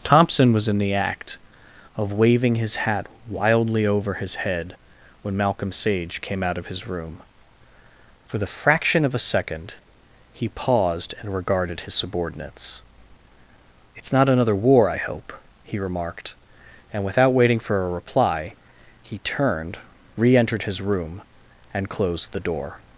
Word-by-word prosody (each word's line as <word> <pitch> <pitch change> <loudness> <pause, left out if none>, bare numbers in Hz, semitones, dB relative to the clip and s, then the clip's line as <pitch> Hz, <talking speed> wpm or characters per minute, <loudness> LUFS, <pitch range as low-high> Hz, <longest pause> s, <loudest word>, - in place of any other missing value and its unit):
Thompson 145 -4 +7
was 110 0 +2
in 105 -1 +1
the 100 -1 0
act 100 0 -3 0.6
of 105 -2 -3
waving 120 +3 +4
his 110 -1 0
hat 105 -3 -1 0.2
wildly 110 +2 +2
over 100 -1 0
his 95 0 -2
head 90 -2 -4 0.5
when 100 -1 -5
Malcolm 100 -1 -1
Sage 90 -3 0
came 95 -1 -5
out 90 -1 -2
of 90 - -9
his 90 0 -8
room. 80 -3 -9 1.1
For - - -5
the - - -3
fraction - - +3
of - - -2
a - - 0
second 80 0 0 0.6
he - - -5
paused 85 -1 0
and 105 -3 -8
regarded 90 -2 -2
his - - -2
subordinates. 85 -2 -4 1.2
"It's - - -7
not 135 +1 +5
another 125 -5 +4
war, 125 +6 +6
I - - -3
hope," - - -7 0.3
he - - -7
remarked, 90 -3 -6 0.6
and, 105 -2 -4
without 130 +7 +4
waiting 120 -2 +5
for 100 -4 -2
a 90 - -4
reply, 90 -1 -1 0.5
he - - -11
turned, 80 +1 -2 0.4
re 120 +4 +5
entered 115 -3 +2
his 100 -3 -5
room 95 -2 -4 0.5
and 100 0 -4
closed 85 -3 -3
the - - -6
door. - - -6
100 Hz, 150 wpm, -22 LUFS, 90-115 Hz, 1.2 s, Thompson